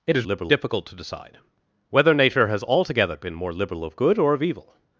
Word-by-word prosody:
It 165 - +2
is 125 - -2
liberal 100 -5 -5
difficult - - 0
to - - -17
decide, - - -14 0.5
whether 155 +4 +5
Nature 130 -6 +4
has 105 -1 -3
altogether 180 -4 0
been 90 -3 -11
more 85 +1 -8
liberal 90 -2 -6
of 80 -1 -10
good 210 - +2
or 145 -5 +3
of 150 - -4
evil. 165 -1 -5
125 Hz, 215 wpm, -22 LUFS, -, 0.5 s, whether